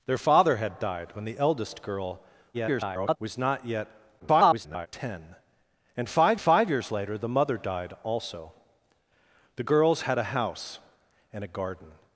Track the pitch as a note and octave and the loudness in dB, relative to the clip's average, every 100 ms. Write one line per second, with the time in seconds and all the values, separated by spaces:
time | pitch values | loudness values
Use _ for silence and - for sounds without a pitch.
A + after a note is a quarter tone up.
0 | - B2+ - D#3 E3+ A2+ A2 F#2 G#2 F2+ | -2 0 6 6 6 2 -2 -2 -4 -4
1 | E2+ G#2 G#2+ A#2 C#3+ C#3+ G#2 - - G2 | -8 -10 -8 0 0 2 -4 -8 -8 -4
2 | F#2 F#2 - _ _ A#2+ A2 B2+ G#2 F#2 | -6 -8 -16 _ _ -4 -2 -2 -2 -2
3 | G2+ G#2+ A2 B2 C3 C3+ A#2+ A2 G#2+ - | -2 -2 -4 -2 -2 -2 -4 -6 -6 -14
4 | _ _ - D#3 F#3 B2 D2+ E2+ E2+ - | _ _ 2 6 6 4 -4 -10 -10 -8
5 | B2 F2+ D#2+ F2 _ _ _ _ _ - | -8 -8 -14 -20 _ _ _ _ _ -8
6 | A#2+ - E3+ A3+ - E3+ A3 C3+ - G#2+ | -2 4 4 4 4 4 4 -2 -2 -4
7 | G2+ G#2+ A2+ C3 D3 A#2 G2+ F#2 F2+ F#2+ | -4 -6 -2 0 0 0 -4 -6 -6 -10
8 | A2 A2+ - F2 E2 - _ _ _ _ | -4 -4 -6 -12 -16 -20 _ _ _ _
9 | _ _ _ _ _ - A#2+ D3+ D#3+ D#3+ | _ _ _ _ _ -8 2 4 4 2
10 | - B2 G#2+ C3+ G#2+ D#2 - - - _ | 0 0 0 -2 -2 -4 -14 -16 -20 _
11 | _ _ _ G#2 G2+ G2+ F#2 F2+ D#2 D#2 | _ _ _ -10 -8 -4 -6 -6 -16 -20
12 | _ | _